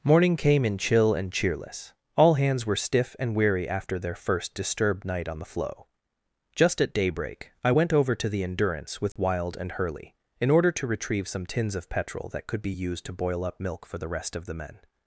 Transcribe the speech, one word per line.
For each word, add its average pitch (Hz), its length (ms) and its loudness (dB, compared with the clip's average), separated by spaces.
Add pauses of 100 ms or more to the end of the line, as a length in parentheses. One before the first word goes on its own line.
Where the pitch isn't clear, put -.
Morning 170 320 6
came 147 300 4
in 101 140 0
chill 110 340 4
and 92 180 -2
cheerless. - 600 -4 (240)
All 160 160 8
hands 135 320 0
were 104 100 2
stiff - 440 0
and 120 160 -2
weary 104 340 2
after 95 300 -4
their 85 160 -4
first - 400 -2
disturbed 101 500 -2
night 90 240 -4
on 80 80 -6
the 80 80 -8
floe. - 400 -6 (720)
Just 170 260 4
at - 140 0
daybreak 85 560 -2 (120)
I 123 80 4
went 160 220 4
over 135 240 4
to 107 140 -4
the 101 120 -2
Endurance 90 600 -2
with 104 180 -4
Wild 90 380 -2
and 90 160 -6
Hurley, 85 420 -6 (240)
in 127 100 0
order 170 220 4
to - 160 -6
retrieve 107 400 -2
some 92 180 -6
tins 107 300 -4
of 87 140 -8
petrol - 400 -6
that - 180 -10
could 110 140 -4
be 98 100 -4
used 90 360 -6
to 92 60 -10
boil 90 320 -2
up 90 160 -8
milk 90 280 -6
for - 100 -8
the 85 100 -8
rest 82 280 -6
of 85 100 -8
the 82 80 -8
men. 78 280 -12 (240)